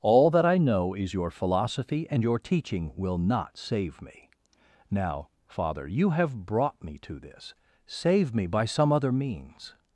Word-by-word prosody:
All 165 - +7
that 170 0 +5
I 180 +2 +5
know 95 - +2
is, 95 -2 -5
your 90 -3 -2
philosophy 125 - -2
and 135 -6 +1
your 120 0 +1
teaching 100 - -3
will 90 -2 -3
not 85 - -1
save 90 -8 -5
me. - - -20 0.6
Now, 90 -8 -3 0.2
father, 70 - -5
you 185 - +2
have 155 - -1
brought 115 +8 -1
me 75 -4 -12
to - - -13
this. - - -17 0.3
Save 175 - +1
me 105 -6 -1
by 110 +6 0
some 150 +7 +2
other 145 -3 +2
means! 125 - -5
115 Hz, 170 wpm, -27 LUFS, 90-150 Hz, 0.6 s, All